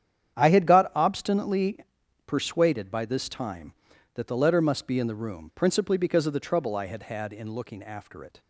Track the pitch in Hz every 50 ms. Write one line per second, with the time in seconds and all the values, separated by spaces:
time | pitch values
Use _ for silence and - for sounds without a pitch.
0 | _ _ _ _ _ _ _ 117 131 156 180 196 170 151 175 185 190 - - 156
1 | 156 190 196 - - - 202 202 - - 196 196 190 190 214 - - _ _ _
2 | _ _ _ _ _ - - 135 - - - 170 170 170 147 113 98 95 107 113
3 | 113 107 127 131 - - - - 131 107 90 85 76 73 _ _ _ _ - _
4 | _ _ _ - 117 - 123 120 143 160 170 175 160 151 135 - - - 127 127
5 | 120 113 110 104 113 110 95 82 78 78 _ - 175 190 - - 196 - 190 185
6 | 180 165 - 170 147 156 143 135 - - 180 170 143 117 104 101 101 90 110 107
7 | - - 113 107 107 104 104 107 113 110 110 120 120 - 113 98 101 107 107 104
8 | - _ - 78 69 78 _ - _